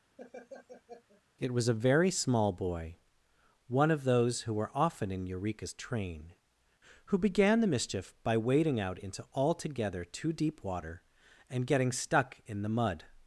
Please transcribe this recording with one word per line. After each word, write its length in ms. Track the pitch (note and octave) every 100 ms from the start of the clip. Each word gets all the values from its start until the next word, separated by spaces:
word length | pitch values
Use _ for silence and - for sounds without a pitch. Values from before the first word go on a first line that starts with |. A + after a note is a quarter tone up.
| _ - B3 B3 B3 B3+ _ A#3+ _ A#3+ _ _ _ _
It 140 | C3+
was 160 | A#2+ A#2
a 40 |
very 380 | A2 B2+ C#3+ F#3
small 400 | F3+ - A#2+ G#2
boy, 460 | F#2 F#2+ E2+ D#2+ E2 _ _ _ _ _ _ -
one 240 | B2 D#3
of 120 | D#3
those 380 | C3 B2 A#2+ A#2
who 100 | A#2+
were 200 | G#2+ G#2+
often 360 | C#3 E3 - G2+
in 160 | F#2+ F#2
Eureka's 460 | F#2 G#2 G#2+ F2+
train, 640 | - - A#2 F#2+ D#2 E2 - _ _ _ _ - - -
who 120 | G3
began 440 | G3+ - G3 A3+
the 60 | A3
mischief 460 | B2+ - G2 - _
by 120 | A#2+ A2+
wading 420 | A2+ C#3 E3 A#2+
out 200 | F#2+ F2
into 260 | G2 - -
altogether 680 | - C#3+ E3 E3 B2 G#2 F2+
too 300 | F2 - E3
deep 320 | D#3+ - -
water 400 | F#2+ F2+ D#2+ E2+ _ _ _ - _
and 200 | B2 B2
getting 240 | C#3 B2+
stuck 460 | B2+ - D#3 B2+ - -
in 160 | G2+
the 60 | G#2+
mud. 360 | A2+ A2+ D#2+ - -